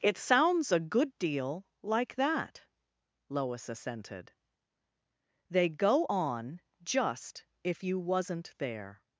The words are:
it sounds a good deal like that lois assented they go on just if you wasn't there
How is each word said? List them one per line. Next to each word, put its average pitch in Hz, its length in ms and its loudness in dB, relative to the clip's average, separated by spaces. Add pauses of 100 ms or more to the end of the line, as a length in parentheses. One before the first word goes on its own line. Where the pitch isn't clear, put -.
it 208 160 4
sounds 320 540 4
a 170 80 6
good 226 400 0
deal 147 460 -2 (160)
like 220 340 -2
that 269 460 -2 (680)
lois 131 400 -4
assented 113 640 -10 (1160)
they 175 180 4
go 202 400 2
on 143 520 -2 (240)
just - 640 -4 (180)
if 180 180 -2
you 185 160 -2
wasn't 180 600 -2
there 107 440 -8 (180)